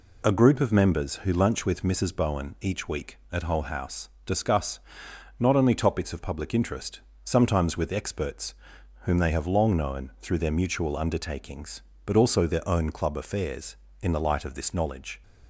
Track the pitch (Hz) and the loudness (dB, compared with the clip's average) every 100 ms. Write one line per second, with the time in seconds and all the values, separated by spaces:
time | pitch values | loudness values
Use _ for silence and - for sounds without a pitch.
0 | _ - 107 98 123 147 131 104 98 78 | _ -2 0 6 6 6 4 6 6 4
1 | 71 - 95 87 98 110 101 87 92 92 | -2 -4 0 4 2 2 -2 -2 -2 0
2 | 92 - 78 71 69 - 98 90 - 76 | -2 -2 -2 -2 -6 -6 -6 -4 -6 -6
3 | - - - 87 82 80 76 71 67 - | -8 -20 -8 -6 -2 -2 -2 -8 -8 -12
4 | - - - - - 104 - - - - | -14 -16 -6 -4 2 0 0 -10 -16 -20
5 | - - - - 120 139 131 113 104 - | -18 -18 -20 0 4 4 4 4 2 0
6 | 85 85 - 78 76 113 113 67 - - | -6 -8 -6 -6 -2 -2 -2 -6 -10 -14
7 | - - - 127 120 101 85 87 80 101 | -20 -18 0 2 4 4 2 0 -2 -2
8 | - - 73 - - - - - - - | -6 -4 -6 -6 -12 -12 -20 -20 -20 -10
9 | - 87 85 80 78 98 110 87 71 67 | 0 2 2 0 2 2 4 2 0 -6
10 | 65 - - 85 80 78 90 - 80 71 | -10 -16 -4 -2 0 0 -2 -2 -4 -2
11 | 80 80 - 69 - 69 73 - - - | -2 -4 -6 -10 -10 -14 -14 -16 -18 -14
12 | - 104 123 - 85 85 - 87 80 - | 2 4 4 4 2 0 0 0 0 -2
13 | 78 73 - 101 82 65 - - - - | -4 -4 -6 -6 -4 -6 -12 -18 -20 -6
14 | 90 80 78 73 71 67 - 90 78 67 | -2 0 0 -2 -4 -8 -6 -2 -4 -6
15 | - - - - | -14 -16 -20 -20